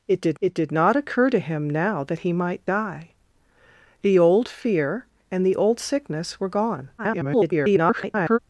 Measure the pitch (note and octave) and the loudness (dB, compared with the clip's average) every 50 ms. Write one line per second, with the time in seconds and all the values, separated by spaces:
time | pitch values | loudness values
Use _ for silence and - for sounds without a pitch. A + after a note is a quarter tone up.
0 | _ - F#3+ F3 - E3 D3 - - F3+ _ - D#3+ C#3 D3 D#3+ E3 F#3+ A#3 C#4+ | _ -2 -4 0 0 -2 -2 0 -4 -4 _ -2 -4 -2 0 2 2 4 2 2
1 | C#4+ - - B3 B3 C4+ B3+ F#3+ - D3 D#3+ D3+ D3+ D3 D3 D#3 E3+ G#3+ G#3+ D3 | -2 -2 0 0 2 2 2 0 -2 -2 -4 -4 -4 -2 -2 -2 -2 -2 -2 -4
2 | C#3 - E3 E3 - F3+ E3+ F3 F3 F3 F3+ - _ - F#3 G#3 A3 G3+ D#3+ D3 | -4 -6 -6 -4 -2 -2 -2 -2 -2 -4 -6 -6 _ -4 -2 -2 -4 -6 -10 -12
3 | E3 _ _ _ _ _ _ _ _ _ _ _ _ _ _ _ _ _ _ _ | -16 _ _ _ _ _ _ _ _ _ _ _ _ _ _ _ _ _ _ _
4 | - G3+ F#3+ F3+ E3+ E3+ F#3 A3 B3 - - - - A#3+ G3+ D#3+ C#3+ C#3 F3+ B3 | 0 4 6 6 6 6 6 4 2 -2 -10 -6 -2 0 0 0 0 -2 -4 -6
5 | - _ _ _ _ _ G3 F#3 F#3 F#3 F#3+ - F#3+ G#3 A#3 A3+ - - C#4 C#4 | -10 _ _ _ _ _ -4 0 0 0 2 2 2 2 2 0 -2 -4 -4 -4
6 | C#4+ - D3+ D#3 E3+ - - - G3 F#3 F3 G3+ G#3+ A#3 G3 C3+ C3 C3+ _ - | -4 -4 -6 -6 -6 -8 -8 -8 -8 -4 -2 -2 -2 -2 -4 -8 -10 -16 _ -6
7 | A3 G3+ A3+ F3 C#3 C#3 G3 A#3+ F#3+ D3+ F#3 D3+ C#3 G#3+ G3 F3 E3 F3 - - | -6 -4 -4 -2 -4 0 2 2 2 2 2 0 2 4 4 4 4 2 0 0
8 | - - - G#3+ E3+ - A3+ A#3+ _ | -4 -4 -2 -2 2 2 2 2 _